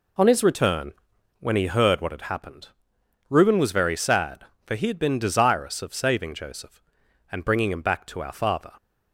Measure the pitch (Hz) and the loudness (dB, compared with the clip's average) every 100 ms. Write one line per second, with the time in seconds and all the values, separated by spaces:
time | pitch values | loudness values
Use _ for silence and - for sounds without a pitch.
0 | _ - 202 240 202 - 110 80 71 _ | _ 2 4 6 2 2 0 0 -6 _
1 | _ _ _ _ 117 107 92 107 110 85 | _ _ _ _ -2 0 0 2 2 2
2 | 82 76 - 92 - 80 - _ _ _ | -2 -8 -8 -8 -8 -20 -20 _ _ _
3 | _ _ _ 143 196 208 127 95 87 82 | _ _ _ 4 6 4 2 2 0 0
4 | - 107 76 65 - _ - 110 214 190 | 0 0 0 -10 -20 _ -10 -4 -4 -2
5 | 151 131 110 101 123 90 71 - 90 - | -2 0 0 2 2 2 -4 -10 -10 -4
6 | 131 117 80 78 71 - - _ _ _ | -2 -2 -6 -10 -14 -14 -20 _ _ _
7 | _ _ _ 95 90 110 107 85 82 90 | _ _ _ -8 -2 0 0 -2 -2 -4
8 | - 92 71 - 110 85 - - _ _ | -6 -10 -10 -4 -2 -2 -8 -20 _ _
9 | _ | _